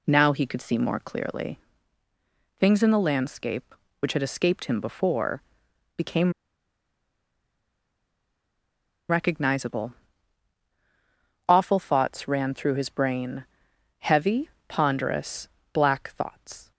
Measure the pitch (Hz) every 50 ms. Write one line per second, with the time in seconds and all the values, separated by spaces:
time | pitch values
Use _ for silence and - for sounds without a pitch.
0 | _ - 143 147 147 147 139 - 135 - - 123 - - 120 113 123 120 107 -
1 | _ - - - - - - - - - - - _ _ _ _ _ _ _ _
2 | _ _ _ _ _ _ _ _ _ _ _ _ 190 196 208 196 226 220 220 214
3 | 196 156 143 135 131 - - - - 117 92 123 _ _ - _ _ _ _ _
4 | - 139 - 147 139 131 - - - 175 180 - - - 123 107 98 113 - -
5 | - 185 147 117 - - - 143 _ _ _ _ _ _ _ _ _ _ _ -
6 | 165 - - 165 175 180 175 _ _ _ _ _ _ _ _ _ _ _ _ _
7 | _ _ _ _ _ _ _ _ _ _ _ _ _ _ _ _ _ _ _ _
8 | _ _ _ _ _ _ _ _ _ _ _ _ _ _ _ _ _ _ _ _
9 | _ - 170 170 - 180 160 - 143 131 135 135 - 120 - 113 104 123 123 _
10 | _ _ _ _ _ _ _ _ _ _ _ _ _ _ _ _ _ _ _ _
11 | _ _ _ _ _ _ _ _ _ - 180 185 185 - 196 190 - - 151 135
12 | 131 - - - - - 143 139 135 135 135 - - 147 131 139 135 - _ -
13 | 135 131 127 127 127 127 131 139 - _ _ _ _ _ _ _ _ _ _ _
14 | - - 156 151 156 196 220 254 320 - _ _ _ _ - - 156 139 135 135
15 | 135 - - 147 156 - - - - _ _ _ _ _ _ 156 147 139 135 -
16 | _ - - - - - - _ _ - - - - _ _